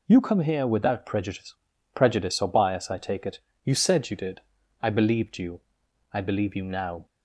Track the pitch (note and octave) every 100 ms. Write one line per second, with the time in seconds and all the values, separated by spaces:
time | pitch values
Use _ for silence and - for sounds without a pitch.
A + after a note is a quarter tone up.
0 | - B3 - G3+ D3+ D3+ C3 A2 A#2+ B2
1 | - G#2+ G2 - - _ _ _ _ -
2 | B2 - F#2 - F#2+ A2 F#2+ F#2 - F#2+
3 | - G2 G2 - _ _ - C3+ - F3
4 | - G#2 F#2+ F#2 _ _ _ _ A#2 G#2+
5 | G#2+ A#2 G#2+ - F2 F2 _ _ _ _
6 | _ G#2+ F#2+ G2+ G2+ G2 F#2+ F#2 F2+ E2+
7 | - _